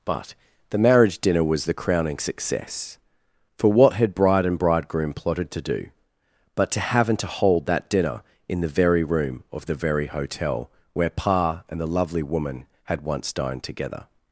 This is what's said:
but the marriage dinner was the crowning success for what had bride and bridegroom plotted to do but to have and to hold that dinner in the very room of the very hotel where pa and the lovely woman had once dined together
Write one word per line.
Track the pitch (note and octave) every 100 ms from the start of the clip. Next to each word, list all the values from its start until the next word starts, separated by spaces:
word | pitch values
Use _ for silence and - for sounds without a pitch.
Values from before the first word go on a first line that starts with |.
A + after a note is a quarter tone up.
but | - C#2 - - _ _ _
the | G#2
marriage | A#2 B2+ A2 -
dinner | G2 E2+
was | D#2+ D#2
the | D#2+
crowning | - - F2 D#2+ C#2+
success | - - - B1+ - - - - _ _ _ _ _ -
for | G#2+
what | G#2+ C3
had | F#2+ A2+
bride | F#2 F#2+ F#2+
and | F2+ F2
bridegroom | F2 E2 D2+ D#2+ D#2
plotted | C#2+ E2+ E2+ E2+
to | E2+
do | D2 A1 G#1 _ _ _ _ _ _
but | - G2
to | -
have | F#2 B2 A2
and | A2
to | -
hold | - G2+ E2+
that | D2 E2+ -
dinner | G2 D#2+ A1+ _ _ -
in | F2+
the | E2
very | D2 F2 E2+
room | D#2 D#2+ C#2+ B1 -
of | - D#2
the | D2
very | D#2+ D2+ C#2+
hotel | D2 C#2 - D#2 A#1+ B1+ _ _
where | F2 E2+
pa | - - F#2 E2+ E2 -
and | E2
the | E2
lovely | F2+ F2 E2+
woman | C#2+ D#2+ D2 C2 B1+ _
had | - D#2+
once | D2 C#2+ -
dined | - C2+ C2
together | - - C#2 - - _ _